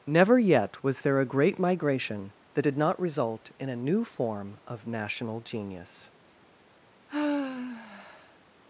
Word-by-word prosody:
"Never 185 - +7
yet 185 -10 +4
was 135 -2 -1
there 140 -2 +3
a 135 - +2
great 140 +10 +2
migration 135 - 0 0.2
that 145 0 0
did 145 -1 +1
not 155 +6 +2
result 145 -11 -3
in 135 - -5
a 125 - -5
new 160 - +1
form 105 - -6
of 120 -3 -12
national 115 0 -5
genius." 100 -7 -11
135 Hz, 125 wpm, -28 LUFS, 110-155 Hz, 0.2 s, Never